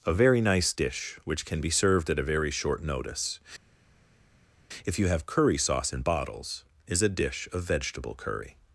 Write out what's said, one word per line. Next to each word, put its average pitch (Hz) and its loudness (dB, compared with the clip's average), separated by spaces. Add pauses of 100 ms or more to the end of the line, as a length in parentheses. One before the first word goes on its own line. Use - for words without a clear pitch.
A 85 0
very 120 6
nice 95 4
dish - -4
which 78 -4
can 85 -4
be 78 0
served 95 2
at 71 0
a 69 -2
very 78 0
short - -2
notice, - -6 (1500)
if 95 -2
you 95 4
have 87 0
curry 127 4
sauce 65 -2
in 64 -6
bottles, 69 -4 (240)
is - 0
a 107 4
dish 78 -2
of 90 -4
vegetable 71 -4
curry. - -10 (200)